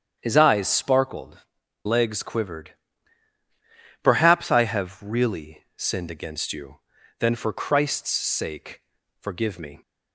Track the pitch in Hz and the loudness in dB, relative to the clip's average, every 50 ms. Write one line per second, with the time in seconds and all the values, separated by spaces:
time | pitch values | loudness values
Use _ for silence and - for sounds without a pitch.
0 | _ _ _ _ - 120 107 147 156 147 110 104 95 - - - - - 131 131 | _ _ _ _ -4 2 4 6 6 6 6 4 0 -2 -2 -2 2 2 2 2
1 | 131 - - 80 67 71 78 - _ _ _ _ _ _ _ _ _ 104 113 120 | 2 0 -6 -10 -10 -12 -18 -20 _ _ _ _ _ _ _ _ _ 0 2 2
2 | 120 110 110 - - - - 117 107 95 85 80 78 - - _ _ _ _ _ | 2 0 -2 -8 -8 -4 -4 -4 -4 -4 -6 -12 -12 -16 -20 _ _ _ _ _
3 | _ _ _ _ _ _ _ _ _ _ _ _ _ _ _ - - - _ _ | _ _ _ _ _ _ _ _ _ _ _ _ _ _ _ -20 -20 -20 _ _
4 | _ 139 120 113 160 170 175 - - - 151 120 120 104 107 104 95 90 - - | _ 2 4 6 6 4 4 4 2 2 2 2 2 2 -2 -4 -4 -4 -10 -14
5 | 101 101 113 120 123 117 98 82 76 80 - - _ _ _ - - - - 95 | -8 -4 0 0 0 0 0 -4 -8 -12 -18 -20 _ _ _ -8 -6 -4 -4 -4
6 | 87 82 85 78 85 80 76 76 - - - 76 69 67 71 _ _ _ _ _ | -4 -6 -8 -8 -8 -10 -8 -8 -8 -6 -8 -10 -10 -12 -16 _ _ _ _ _
7 | _ _ _ _ - 117 120 - - 110 101 - - - 147 143 147 143 - - | _ _ _ _ 0 0 0 0 -2 -4 -4 -4 -2 2 2 2 2 2 -4 -6
8 | - - - - - - - - 101 80 78 78 _ - - _ _ _ _ _ | -4 -4 -4 -4 -4 -4 -4 -4 -4 -6 -6 -8 _ -16 -18 _ _ _ _ _
9 | _ _ _ _ - 101 90 90 113 110 95 90 82 73 78 - _ _ _ _ | _ _ _ _ -8 -8 -4 -2 -2 -2 -2 -6 -12 -12 -12 -16 _ _ _ _
10 | _ _ | _ _